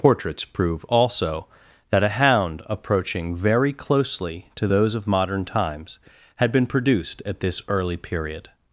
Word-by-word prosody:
Portraits - - +3
prove 85 -2 -2
also 120 -10 +1 0.5
that 100 -1 +4
a 105 +2 +1
hound 110 - +4
approaching 95 -4 -2
very 110 +9 +3
closely 130 - -2
to 105 - -1
those 105 +3 +3
of 110 -2 -5
modern 95 0 +1
times 80 -3 -4 0.4
had 120 -2 +2
been 130 -2 +4
produced 130 -7 0
at - - -7
this 90 -1 -1
early 90 -3 -1
period. 80 -2 -7
100 Hz, 145 wpm, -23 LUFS, 85-120 Hz, 0.5 s, that